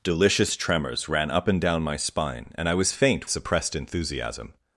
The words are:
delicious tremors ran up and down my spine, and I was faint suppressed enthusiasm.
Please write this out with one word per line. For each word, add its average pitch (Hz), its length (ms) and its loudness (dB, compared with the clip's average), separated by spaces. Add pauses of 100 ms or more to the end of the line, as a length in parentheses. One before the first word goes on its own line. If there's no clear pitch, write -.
delicious 95 520 4
tremors 71 520 -2
ran 76 220 0
up 82 180 0
and 95 140 2
down 85 220 2
my 73 120 -2
spine, 69 600 -4
and 82 120 -2
I 82 60 2
was 92 180 2
faint - 380 2
suppressed - 440 -2
enthusiasm. 71 800 -6 (220)